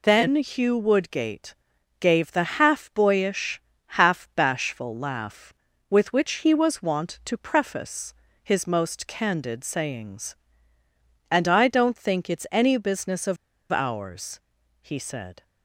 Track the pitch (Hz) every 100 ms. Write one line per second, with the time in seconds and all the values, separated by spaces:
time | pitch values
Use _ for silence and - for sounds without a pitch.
0 | - 214 254 294 269 - 247 240 214 202
1 | 180 143 113 101 - _ _ _ _ _
2 | 180 165 160 180 170 - 302 294 - -
3 | 208 196 190 202 - - _ _ _ -
4 | 175 180 - - 139 127 - - 123 113
5 | 139 123 107 - - _ _ _ _ 202
6 | 202 262 302 - 320 311 320 - 170 147
7 | 170 - - 233 - 311 - - - -
8 | - _ _ _ - 196 - 175 165 -
9 | - - 214 170 131 117 - 175 151 123
10 | 107 98 - - _ _ _ _ _ _
11 | _ _ _ 170 175 185 254 254 247 233
12 | - 185 - 170 - 214 254 254 202 190
13 | - 185 - 180 _ _ _ - 131 107
14 | 95 87 - - _ _ _ _ _ 143
15 | - 127 92 87 _ _